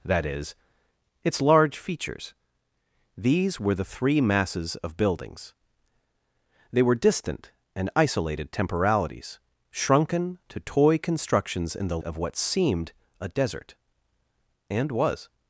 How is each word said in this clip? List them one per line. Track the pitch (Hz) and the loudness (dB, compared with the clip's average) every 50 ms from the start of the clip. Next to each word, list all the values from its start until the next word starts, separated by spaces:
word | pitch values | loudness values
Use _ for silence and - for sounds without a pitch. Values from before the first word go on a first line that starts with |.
| _ | _
That | 82 92 85 76 | 0 0 0 0
is, | 76 69 71 76 - - _ _ _ _ _ _ _ _ _ _ _ _ _ _ | -2 -6 -6 -8 -10 -12 _ _ _ _ _ _ _ _ _ _ _ _ _ _
its | 165 - - | -2 -2 2
large | 135 143 160 156 156 147 - | 4 6 6 6 6 4 0
features. | - - - 175 - - - - - - - _ _ _ _ _ _ _ _ _ _ _ _ _ _ _ _ _ | -8 -8 -10 -8 -8 -8 -10 -10 -12 -14 -16 _ _ _ _ _ _ _ _ _ _ _ _ _ _ _ _ _
These | - 92 123 147 180 185 196 - - | -2 0 2 2 4 2 0 -2 0
were | 104 101 98 | 0 0 0
the | 90 95 | 0 -2
three | - - - 127 139 147 151 | -8 -6 -2 0 2 2 4
masses | 131 104 101 101 95 - - 90 82 82 - | 4 4 4 2 2 0 -4 -6 -6 -6 -8
of | - - 82 80 | -8 -8 -10 -2
buildings. | 90 107 101 87 - 64 53 50 - - - _ _ _ _ _ _ _ _ _ _ _ _ _ _ _ _ _ _ _ _ _ _ _ _ | 0 0 0 0 -2 -6 -14 -14 -16 -18 -20 _ _ _ _ _ _ _ _ _ _ _ _ _ _ _ _ _ _ _ _ _ _ _ _
They | - 123 | 2 4
were | 127 120 123 | 4 4 4
distant | 120 - 214 - - - - 71 - - - _ _ _ _ _ | 4 4 2 2 2 -4 -4 -6 -6 -12 -20 _ _ _ _ _
and | 95 95 95 _ | -4 -4 0 _
isolated | 151 160 139 - - 82 78 76 71 76 - | 2 2 2 2 -2 -2 -2 -4 -4 -6 -6
temporalities | - - 101 87 92 85 90 104 110 104 87 - 64 58 - - - _ _ _ _ _ _ _ - | -2 -4 -2 -2 0 2 2 4 4 2 0 -2 -6 -12 -14 -16 -18 _ _ _ _ _ _ _ -8
shrunken | - - - 135 147 160 - 175 175 175 180 180 - _ _ | -6 2 4 4 4 4 2 -2 -2 -2 -4 -8 -12 _ _
to | - - | -14 -12
toy | - - - 143 143 151 160 | -12 -2 2 4 6 6 4
constructions | 156 - - 170 151 - - - 104 - - - 92 85 82 - | 2 0 -2 -4 -4 0 0 0 0 0 0 -4 -4 -4 -4 -4
in | - 101 | -4 -4
the | 87 85 82 78 | -2 -2 -4 -4
of | 85 82 | -6 -6
what | 80 85 82 - | -4 -4 -4 -2
seemed | - - - - 196 185 147 95 85 82 - - _ _ _ _ _ | -4 -4 -2 0 2 2 2 2 0 -2 -6 -10 _ _ _ _ _
a | 92 | -10
desert | 95 _ - 135 117 - 67 - - - _ _ _ _ _ _ _ _ _ _ _ _ _ _ _ _ _ _ _ | -6 _ -2 -2 -2 -4 -10 -12 -16 -20 _ _ _ _ _ _ _ _ _ _ _ _ _ _ _ _ _ _ _
and | 101 110 135 151 123 | -2 -2 -2 0 0
was. | 110 147 147 - - - _ _ _ _ | 0 0 0 0 -4 -8 _ _ _ _